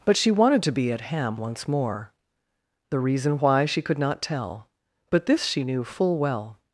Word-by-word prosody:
But 205 -1 +5
she 220 +2 +4
wanted 235 +6 +5
to 150 - +2
be 125 -3 -1
at 115 -1 -5
ham 125 -5 -4
once 115 +3 -8
more. 115 -8 -3 0.8
The 135 - -1
reason 135 +3 0
why 140 0 +4
she 150 +2 -1
could 155 0 -2
not 145 0 -2
tell; 120 -7 -6 0.4
but 175 -1 +2
this 300 +5 +3
she 145 - 0
knew 130 -1 -3
full 175 +6 -1
well. 110 -7 -4
140 Hz, 195 wpm, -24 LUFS, 120-160 Hz, 0.8 s, But